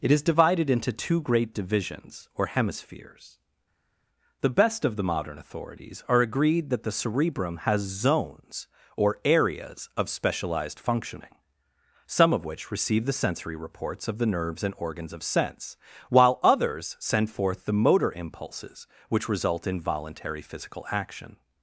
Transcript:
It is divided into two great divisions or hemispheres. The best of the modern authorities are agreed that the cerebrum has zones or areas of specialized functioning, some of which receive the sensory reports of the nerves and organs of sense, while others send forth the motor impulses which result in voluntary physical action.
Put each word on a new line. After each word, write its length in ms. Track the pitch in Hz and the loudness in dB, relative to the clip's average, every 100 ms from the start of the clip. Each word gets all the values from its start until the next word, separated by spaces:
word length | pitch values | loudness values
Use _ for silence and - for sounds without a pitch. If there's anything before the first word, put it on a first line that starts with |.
It 100 | 127 | 6
is 120 | 147 | 4
divided 480 | 165 156 160 180 147 | 6 6 4 4 2
into 200 | 120 - | 2 0
two 300 | 110 - 170 | -4 0 0
great 320 | 143 117 113 | 2 0 0
divisions 720 | - 92 104 90 73 - - - | -4 0 0 0 -10 -14 -18 -12
or 140 | - 95 | -2 0
hemispheres. 880 | - 110 - - - - - - _ _ _ _ _ _ _ _ _ _ _ | 2 0 -2 -12 -16 -16 -20 -20 _ _ _ _ _ _ _ _ _ _ _
The 80 | 135 | 0
best 340 | 127 220 - | 4 2 2
of 140 | 131 107 | -2 0
the 60 | |
modern 360 | 92 80 78 78 | 0 0 -4 -12
authorities 640 | - 85 78 80 - - - | -12 -10 -10 -14 -14 -14 0
are 140 | 123 | 2
agreed 480 | 120 120 151 170 143 | 2 2 2 2 0
that 120 | 123 | -2
the 80 | 110 | -2
cerebrum 680 | - 117 117 165 139 90 82 | -4 -2 0 0 0 -4 -2
has 240 | - 107 | 0 0
zones 840 | 98 95 123 156 78 - _ - - _ _ - | -2 0 2 2 -2 -10 _ -14 -14 _ _ 0
or 240 | 104 - | 2 2
areas 680 | 139 165 110 76 76 76 - - | 2 4 2 -2 -10 -14 -8 -2
of 100 | 92 | -2
specialized 680 | - 98 - 92 80 76 - | 0 -2 0 -2 -2 -4 -4
functioning, 580 | - 120 - 82 - _ _ _ _ _ _ _ - | -2 -2 -4 -12 -16 _ _ _ _ _ _ _ -8
some 260 | - 170 | 4 6
of 100 | 110 | 4
which 280 | 80 80 - | -2 -8 -8
receive 340 | 107 - 110 | -6 0 0
the 80 | 123 | 0
sensory 420 | 127 101 85 85 | -2 -2 -2 -8
reports 540 | 80 80 - 78 82 - | -8 -10 -6 -6 -4 -6
of 80 | 110 | -2
the 100 | 113 | 0
nerves 360 | 90 82 82 | 0 -2 -2
and 100 | 101 - | -4 -4
organs 340 | 85 80 82 | -8 -6 -10
of 100 | 85 | -8
sense, 540 | - 170 101 - - - - - - | -2 -2 -2 -6 -18 -18 -20 -20 4
while 320 | 127 127 127 | 6 6 6
others 540 | 202 262 95 78 - - | 4 4 2 -2 -10 -10
send 280 | - 110 110 | -2 0 0
forth 360 | - 95 92 | 0 -2 0
the 80 | - | 0
motor 400 | 104 123 185 120 | 2 6 4 2
impulses 720 | 82 82 - 78 - - - - - _ | -4 -10 -10 -12 -12 -14 -16 -20 -20 _
which 180 | 110 - | 0 0
result 400 | 101 95 85 101 | 0 2 0 -2
in 140 | 92 | -2
voluntary 600 | 82 78 78 78 - 76 | -2 -2 -6 -10 -8 -8
physical 460 | - 78 - 90 - | -10 -12 -10 -12 -4
action. 460 | 104 95 - 92 - _ _ | -4 -4 -12 -16 -20 _ _